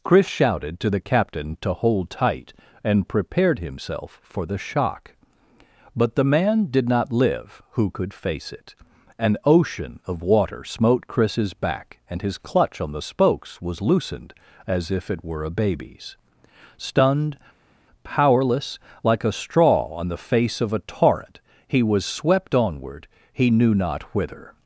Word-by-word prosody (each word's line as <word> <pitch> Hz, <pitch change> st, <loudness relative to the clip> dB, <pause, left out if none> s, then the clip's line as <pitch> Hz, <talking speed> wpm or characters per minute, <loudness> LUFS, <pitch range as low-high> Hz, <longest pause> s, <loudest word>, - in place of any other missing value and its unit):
Chris 190 Hz, +2 st, +7 dB
shouted 90 Hz, -, 0 dB
to 110 Hz, -, 0 dB
the 100 Hz, -1 st, 0 dB
captain 80 Hz, -2 st, -1 dB
to 95 Hz, -, -1 dB
hold 105 Hz, -4 st, 0 dB
tight, -, -, -2 dB, 0.3 s
and 105 Hz, -3 st, +2 dB
prepared 155 Hz, -, +1 dB
himself 70 Hz, -6 st, -9 dB
for -, -, -7 dB
the -, -, -4 dB
shock. -, -, -3 dB, 0.8 s
But 115 Hz, 0 st, +1 dB
the 135 Hz, -, +3 dB
man 190 Hz, +10 st, +3 dB
did 135 Hz, -7 st, 0 dB
not 120 Hz, -1 st, +1 dB
live 125 Hz, +1 st, 0 dB
who 105 Hz, -5 st, 0 dB
could 95 Hz, +3 st, -6 dB
face -, -, -6 dB
it. -, -, -17 dB, 0.5 s
An 110 Hz, -2 st, +2 dB
ocean 160 Hz, +3 st, +3 dB
of 90 Hz, -2 st, -6 dB
water 95 Hz, 0 st, +2 dB
smote 120 Hz, +2 st, +2 dB
Chris's 110 Hz, -4 st, 0 dB
back -, -, -6 dB
and 90 Hz, +1 st, -7 dB
his 100 Hz, -3 st, -4 dB
clutch -, -, 0 dB
on 75 Hz, -, -4 dB
the 75 Hz, 0 st, -7 dB
spokes -, -, 0 dB
was 90 Hz, -1 st, -7 dB
loosened -, -, -1 dB, 0.3 s
as 90 Hz, -2 st, -2 dB
if 95 Hz, +1 st, -3 dB
it 90 Hz, -5 st, -5 dB
were 80 Hz, -2 st, -7 dB
a 80 Hz, -, -5 dB
baby's. 95 Hz, 0 st, -4 dB, 0.6 s
Stunned, 140 Hz, +2 st, +2 dB, 0.7 s
powerless, 135 Hz, -2 st, +2 dB, 0.3 s
like -, -, +2 dB
a -, -, +1 dB
straw -, -, +4 dB
on 85 Hz, +3 st, -6 dB
the 85 Hz, -, -6 dB
face 120 Hz, -2 st, 0 dB
of 110 Hz, -2 st, -1 dB
a 110 Hz, -, +1 dB
torrent, -, -, +1 dB, 0.3 s
he 130 Hz, -, +2 dB
was 105 Hz, -4 st, +2 dB
swept 185 Hz, +2 st, 0 dB
onward 95 Hz, -, -1 dB, 0.3 s
he 125 Hz, -1 st, +3 dB
knew 115 Hz, 0 st, +5 dB
not 95 Hz, -4 st, -1 dB
whither. -, -, -5 dB
110 Hz, 155 wpm, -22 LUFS, 90-130 Hz, 0.8 s, Chris